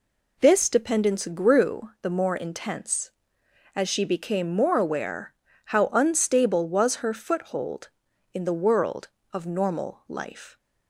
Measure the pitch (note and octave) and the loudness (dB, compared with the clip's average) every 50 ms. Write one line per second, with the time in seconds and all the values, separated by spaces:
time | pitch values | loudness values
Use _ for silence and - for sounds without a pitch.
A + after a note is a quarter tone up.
0 | _ _ _ _ _ _ _ _ - C#4 F#4 - - - - A#3 A3 - A3 A3 | _ _ _ _ _ _ _ _ 6 6 6 6 2 2 0 0 0 2 0 2
1 | G#3 G#3 G3 F#3 - F3+ E3+ E3+ F3+ A3 C#4 C#4 F#3 D#3 - - - A3 _ _ | 2 2 0 -2 -6 -8 -6 2 4 6 6 6 4 2 -2 -8 -12 -16 _ _
2 | - F#3 F3 F#3 F#3 F#3 F3+ - - E3+ E3+ - - A3 E3 D3 - - - - | -6 -4 -2 -2 -2 -2 -2 -4 -6 -8 -10 -8 -8 -8 -8 -8 -6 -6 -6 -6
3 | - - _ _ _ _ _ _ _ _ _ _ _ _ _ G#3 F#3+ F#3 - - | -6 -10 _ _ _ _ _ _ _ _ _ _ _ _ _ -4 -2 -2 -2 -2
4 | G3+ - F3+ E3+ - - A3 F#3+ F3+ E3+ E3+ G3 B3+ E4+ F4+ C4 F#3+ D#3 D3+ C#3+ | 0 0 -2 -4 -2 -4 -2 -2 -2 -2 0 0 2 2 4 2 2 0 0 -2
5 | A2 F#2 F2 E2+ G#2+ - _ _ _ _ _ _ _ - - G#3+ G3+ - - A3 | -4 -4 -6 -8 -12 -14 _ _ _ _ _ _ _ -2 2 2 2 4 2 2
6 | C#4 E4 E4 - - - C4 B3+ B3+ G#3+ F#3 E3+ E3+ E3 E3+ G3 A3 B3+ - - | 2 2 2 0 0 2 4 2 4 4 2 0 0 0 0 0 2 0 0 -2
7 | - A3 A3 A3 - - E4+ D#4+ - - - C#3+ - - C#2 - - - _ _ | -4 -6 -6 -6 -4 -6 -6 -6 -4 -8 -8 -6 -6 -6 -8 -10 -14 -20 _ _
8 | _ _ _ _ _ _ _ F#3+ F3+ F3+ F3 E3 F3 G#3+ A#3 G#3 D3+ D#2+ - - | _ _ _ _ _ _ _ -4 -2 -2 -2 0 2 2 2 2 0 -2 -4 -8
9 | - _ _ _ _ _ - F#3 E3 F3 E3+ F#3 G3 F#3+ E3+ D3+ C#3 - - _ | -12 _ _ _ _ _ -10 -8 -6 -4 -2 -2 -2 -2 -2 -4 -6 -8 -10 _
10 | _ - - - - - - - - - _ _ _ _ _ _ _ | _ -10 -10 -10 -10 -10 -14 -18 -20 -20 _ _ _ _ _ _ _